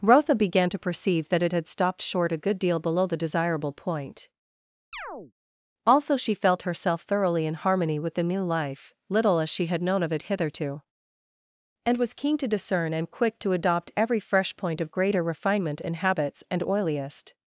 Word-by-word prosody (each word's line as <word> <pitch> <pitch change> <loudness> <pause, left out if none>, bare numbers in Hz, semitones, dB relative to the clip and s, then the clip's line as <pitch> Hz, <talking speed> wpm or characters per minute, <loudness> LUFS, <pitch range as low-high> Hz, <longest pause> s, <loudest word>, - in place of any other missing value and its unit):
Rotha 285 +8 +7
began 185 -6 +3
to 200 - -3
perceive 175 -2 -1
that 175 -1 +2
it 170 - +2
had 170 -2 -1
stopped 185 -1 -1
short 175 -2 0
a 165 - 0
good 195 +6 -1
deal 180 -3 +1
below 170 +3 +1
the 165 -3 -4
desirable 165 -2 -1
point. 160 - -7 1.6
Also 285 +4 +6
she 235 -5 0
felt 180 -2 +2
herself 170 -1 -1
thoroughly 180 -6 +1
in 155 - -3
harmony 170 -3 +1
with 165 +1 -4
the 175 - -1
new 185 +3 -1
life, 160 -6 -4 0.2
little 205 -4 +3
as 160 0 0
she 180 - +1
had 170 0 -2
known 185 +1 +1
of 165 -1 -2
it 155 - -2
hitherto; 155 -6 -3 1.0
and 240 +1 +3
was 245 -2 0
keen 295 +2 0
to 270 -4 -3
discern 185 -6 0
and 160 +1 -3
quick 230 +1 -1
to 195 -4 0
adopt 175 -1 0
every 225 +2 +2
fresh 190 -2 +1
point 170 -3 -3
of 160 -1 -4
greater 190 -1 +1
refinement 165 -1 -1
in 165 - -5
habits 165 -4 -1
and 180 -1 -1
oiliest. 155 -8 -3
175 Hz, 185 wpm, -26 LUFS, 165-195 Hz, 1.6 s, Rotha